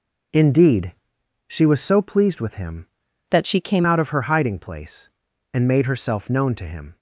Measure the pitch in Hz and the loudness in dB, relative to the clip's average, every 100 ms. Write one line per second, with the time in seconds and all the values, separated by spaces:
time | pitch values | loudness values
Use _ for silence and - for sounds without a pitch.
0 | _ _ _ 156 156 135 175 104 90 _ | _ _ _ 2 4 6 6 4 -4 _
1 | _ _ _ _ _ - 156 143 - 196 | _ _ _ _ _ 0 2 2 2 0
2 | 208 202 202 - 113 - 85 82 - _ | 2 0 0 0 -8 -8 -12 -12 -16 _
3 | _ _ _ 165 - 190 - 190 175 165 | _ _ _ -2 0 -2 0 0 2 0
4 | 156 147 117 156 127 95 - 78 76 - | -2 -4 -2 -2 -2 -4 -10 -14 -14 -18
5 | - _ _ _ _ 123 123 131 127 127 | -20 _ _ _ _ -2 0 2 0 -4
6 | - 104 - 131 135 113 82 80 73 - | -4 -6 -2 -2 -2 -4 -8 -12 -14 -18